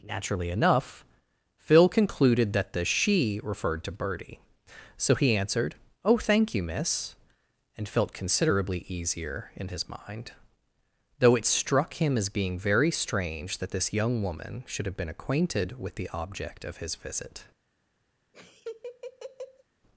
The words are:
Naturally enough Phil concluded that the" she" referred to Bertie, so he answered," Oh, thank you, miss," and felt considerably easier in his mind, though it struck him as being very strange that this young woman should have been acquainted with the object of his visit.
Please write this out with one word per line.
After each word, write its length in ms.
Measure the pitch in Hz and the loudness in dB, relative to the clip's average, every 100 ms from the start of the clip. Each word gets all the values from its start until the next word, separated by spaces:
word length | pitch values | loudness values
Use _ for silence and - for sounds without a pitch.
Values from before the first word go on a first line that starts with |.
Naturally 460 | - 101 - 95 87 | -6 -8 -4 -4 -2
enough 560 | 90 175 135 - - - _ _ _ _ _ | 2 4 2 0 -18 -20 _ _ _ _ _
Phil 300 | - 156 180 | 6 8 8
concluded 640 | - 208 - 135 117 110 | 4 0 4 4 6 2
that 200 | 104 - | 0 0
the" 100 | 87 | -2
she" 540 | 85 - - 202 113 101 | 0 0 2 2 2 -2
referred 400 | 107 101 90 80 | -6 -4 -2 -2
to 80 | - | -6
Bertie, 480 | 92 98 87 - - _ _ - - - - | -6 -6 -6 -10 -16 _ _ -20 -20 -20 -4
so 160 | - | 2
he 240 | 127 139 107 | 4 4 2
answered," 380 | 101 - 147 - - _ | 0 0 -2 -6 -20 _
Oh, 120 | 196 226 | 2 2
thank 380 | - 214 220 | 4 2 2
you, 80 | 98 | 0
miss," 500 | 85 90 175 - - - _ _ _ _ _ - | -2 -2 -2 -2 -4 -14 _ _ _ _ _ -10
and 100 | 104 | -4
felt 260 | 120 101 | -2 -2
considerably 680 | - 92 - 120 98 95 92 - | -4 -2 2 2 0 -2 -6 -6
easier 640 | 90 85 - 78 69 - | -6 -4 -4 -6 -8 -10
in 120 | - 90 | -12 -10
his 200 | 90 - | -8 -8
mind, 440 | - - 107 120 - _ _ _ _ _ _ _ _ | -10 -12 -12 -14 -20 _ _ _ _ _ _ _ _
though 160 | 123 | 6
it 100 | 120 | 8
struck 480 | - - - 139 165 | 4 2 2 0 0
him 240 | - 156 123 | -2 0 2
as 120 | 98 | 0
being 280 | 104 95 90 | -2 -2 -2
very 320 | 101 104 160 | 2 2 2
strange 680 | - - 104 87 78 87 - | 0 0 -2 -2 -6 -8 -6
that 100 | 92 | -4
this 240 | 95 - | -2 0
young 300 | 104 113 120 | 0 0 0
woman 400 | 98 80 85 110 | -4 -6 -10 -10
should 220 | - - 101 | -10 -8 -6
have 100 | 92 | -6
been 100 | 85 | -8
acquainted 720 | - - 139 180 104 92 131 | -8 -4 -2 0 -2 -4 -6
with 160 | 95 | -10
the 140 | - 90 | -8 -8
object 560 | 85 87 101 80 - | -6 -8 -8 -10 -10
of 120 | - - | -12 -8
his 180 | - | -8
visit. 500 | - - - - - - _ _ _ _ _ _ _ _ - - _ 466 453 480 - 494 _ 539 - 508 _ _ _ _ | -8 -6 -8 -8 -16 -20 _ _ _ _ _ _ _ _ -20 -20 _ -12 -12 -14 -14 -18 _ -16 -14 -18 _ _ _ _